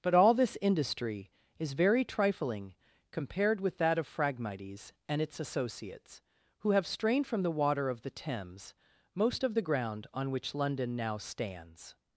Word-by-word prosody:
But 180 0 0
all 190 +6 +10
this 250 -2 +2
industry 120 - 0 0.3
is 155 -4 -4
very 200 - +5
trifling 125 - -1 0.4
compared 200 - 0
with 190 -1 -1
that 165 -1 +3
of 165 - -1
Phragmites 105 -9 -4
and 150 +1 0
its 155 0 -4
associates, 125 -7 -6 0.4
who 210 - +2
have 200 -3 +4
strained 250 +6 +1
from 220 -6 -1
the 175 - +1
water 145 -3 +1
of 120 -3 -4
the 135 - -6
Thames 95 - -8 0.4
most 225 +7 +1
of 250 -4 0
the 225 - +3
ground 120 - -2
on 135 +1 -3
which 130 +1 -3
London 135 -4 -1
now 110 -2 -2
stands. 90 -6 -9
145 Hz, 165 wpm, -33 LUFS, 115-195 Hz, 0.4 s, all